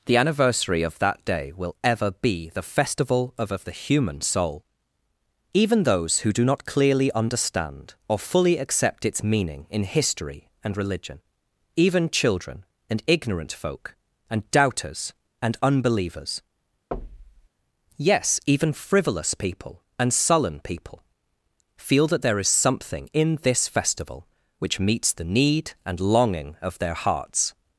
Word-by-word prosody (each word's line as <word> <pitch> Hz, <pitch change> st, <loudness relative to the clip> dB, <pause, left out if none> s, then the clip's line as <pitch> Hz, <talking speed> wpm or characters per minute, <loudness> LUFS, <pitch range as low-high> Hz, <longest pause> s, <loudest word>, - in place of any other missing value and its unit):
The 120 Hz, -, +4 dB
anniversary 125 Hz, -, +3 dB
of 80 Hz, -1 st, -4 dB
that -, -, 0 dB
day 70 Hz, +2 st, -3 dB
will 90 Hz, -2 st, -7 dB
ever 110 Hz, -4 st, +2 dB
be 95 Hz, -5 st, -3 dB
the 85 Hz, -, -7 dB
festival 130 Hz, -3 st, 0 dB
of 115 Hz, -3 st, -4 dB
of 95 Hz, -1 st, -5 dB
the -, -, -9 dB
human 135 Hz, -, -1 dB
soul. -, -, -1 dB, 0.9 s
Even 220 Hz, +2 st, +4 dB
those 90 Hz, -, +3 dB
who 105 Hz, -, 0 dB
do 120 Hz, -, +2 dB
not 135 Hz, +3 st, +1 dB
clearly 140 Hz, -1 st, +3 dB
understand 110 Hz, -, -2 dB
or 110 Hz, -, 0 dB
fully 180 Hz, -, +2 dB
accept 135 Hz, -3 st, 0 dB
its -, -, -2 dB
meaning 90 Hz, -9 st, -2 dB
in 105 Hz, 0 st, -2 dB
history 95 Hz, -, -2 dB
and 105 Hz, -2 st, -5 dB
religion, 100 Hz, -3 st, -6 dB, 0.6 s
even 175 Hz, -1 st, +3 dB
children 95 Hz, -, -1 dB, 0.2 s
and 110 Hz, -1 st, -3 dB
ignorant 110 Hz, -, 0 dB
folk -, -, -10 dB, 0.3 s
and 110 Hz, -2 st, -4 dB
doubters 140 Hz, -2 st, +1 dB, 0.3 s
and 115 Hz, 0 st, -1 dB
unbelievers, 125 Hz, -9 st, 0 dB, 1.5 s
yes, -, -, +3 dB
even 145 Hz, +2 st, +3 dB
frivolous 195 Hz, 0 st, 0 dB
people 95 Hz, -2 st, -9 dB, 0.2 s
and 125 Hz, -1 st, +2 dB
sullen 140 Hz, -, +3 dB
people, -, -, -12 dB, 0.7 s
feel 145 Hz, +3 st, +3 dB
that 170 Hz, -1 st, 0 dB
there 120 Hz, -6 st, +2 dB
is 95 Hz, -2 st, +1 dB
something -, -, +2 dB
in 155 Hz, +1 st, +2 dB
this 125 Hz, -1 st, +3 dB
festival -, -, -2 dB, 0.3 s
which -, -, -2 dB
meets 105 Hz, +4 st, +2 dB
the 85 Hz, -, -11 dB
need 140 Hz, -, +2 dB
and 90 Hz, -2 st, -6 dB
longing 95 Hz, -, +1 dB
of 95 Hz, 0 st, -6 dB
their 85 Hz, -1 st, -3 dB
hearts. -, -, 0 dB
115 Hz, 140 wpm, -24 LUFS, 95-140 Hz, 1.5 s, The